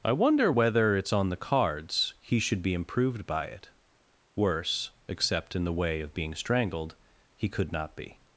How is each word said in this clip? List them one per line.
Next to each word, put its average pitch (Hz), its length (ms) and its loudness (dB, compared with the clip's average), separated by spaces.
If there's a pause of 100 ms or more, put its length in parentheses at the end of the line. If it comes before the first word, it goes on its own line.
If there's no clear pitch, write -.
"I 117 100 2
wonder 247 380 4
whether 113 460 4
it's 98 160 0
on 98 180 2
the 90 80 0
cards 82 840 0
he - 200 0
should 98 220 -2
be 92 120 0
improved 117 520 -2
by 78 200 -4
it; - 240 -16 (680)
worse, 87 560 0 (160)
except - 480 -2
in 90 80 0
the 85 100 0
way 82 280 0
of 76 120 -10
being 80 220 -4
strangled, 87 600 -2 (400)
he 101 140 -4
could 85 220 -2
not 78 240 -6
be. - 240 -14 (160)